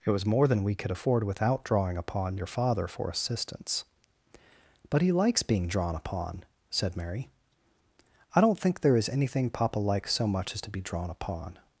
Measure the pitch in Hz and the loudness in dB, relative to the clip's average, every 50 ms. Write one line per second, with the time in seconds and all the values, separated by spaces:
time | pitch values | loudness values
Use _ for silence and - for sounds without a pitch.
0 | _ 110 104 98 98 107 110 127 143 135 123 104 98 101 101 - - 101 - - | _ 2 0 2 2 2 4 4 4 4 4 2 2 0 -2 -2 -4 -6 -6 -2
1 | - 135 123 117 107 98 98 - 107 117 131 - - - 113 101 95 90 90 87 | 0 0 2 2 0 -2 -2 0 2 0 0 0 0 2 2 2 2 0 -2 -4
2 | 85 - - 101 95 92 92 92 90 - - 120 123 127 117 98 90 87 - - | -6 -4 -4 -2 -2 -2 -4 -4 -6 -6 -2 -2 0 0 0 0 -2 -4 -6 -6
3 | - 92 - - - - 120 - - - - - - - - - - _ _ _ | -6 -6 -4 -4 -4 -4 -4 -6 -6 -8 -10 -12 -8 -6 -6 -6 -6 _ _ _
4 | _ _ _ _ _ _ - - _ _ - - _ _ _ _ - - - 147 | _ _ _ _ _ _ -20 -20 _ _ -20 -20 _ _ _ _ -6 0 2 4
5 | 175 180 175 175 202 240 233 - - - 113 98 87 85 95 98 87 85 82 82 | 4 4 4 4 4 4 2 0 2 2 2 2 2 0 0 0 0 0 -2 -4
6 | - - - 90 82 85 82 87 - _ _ _ _ _ - - - 92 87 87 | -6 -6 -6 -4 -4 -6 -8 -12 -14 _ _ _ _ _ -4 -2 -2 -2 -2 -4
7 | 85 87 90 117 131 - _ _ _ _ _ _ _ _ _ _ _ _ _ _ | -6 -6 -6 -6 -8 -10 _ _ _ _ _ _ _ _ _ _ _ _ _ _
8 | _ _ _ _ _ _ - - 208 226 202 - - 185 180 - - 143 127 113 | _ _ _ _ _ _ 4 6 6 6 4 2 0 0 0 4 4 4 4 4
9 | 107 - 120 139 143 123 - 139 127 117 - - 117 113 - 107 104 101 101 98 | 2 2 0 0 0 0 0 0 0 0 0 0 0 0 0 0 0 2 0 0
10 | - - - - 117 107 98 95 95 - - 104 - 107 101 95 92 - - 85 | -2 -2 -2 0 2 2 0 0 -2 -4 -8 -10 -10 -8 -8 -8 -8 -6 -6 -4
11 | 87 85 80 _ - - 92 82 92 90 - - _ _ _ _ | -4 -6 -6 _ -6 -6 -6 -6 -8 -10 -12 -16 _ _ _ _